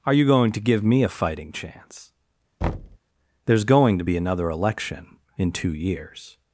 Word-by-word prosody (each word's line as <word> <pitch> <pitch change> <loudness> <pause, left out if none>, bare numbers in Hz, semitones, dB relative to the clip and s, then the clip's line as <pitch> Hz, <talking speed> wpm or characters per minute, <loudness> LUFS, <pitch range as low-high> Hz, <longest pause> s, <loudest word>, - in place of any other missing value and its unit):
Are 140 - +2
you 145 0 +5
going 130 -5 +5
to 110 - -5
give 110 -1 +1
me 120 +4 +4
a 115 - +1
fighting 80 -3 -5
chance? - - -14 1.3
There's 110 -2 +3
going 130 -5 +5
to 85 - -5
be 90 0 -1
another 90 -1 -2
election 100 +7 -5 0.2
in 90 -3 -1
two 85 -1 -4
years. 90 +3 -8
100 Hz, 165 wpm, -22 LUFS, 85-120 Hz, 1.3 s, you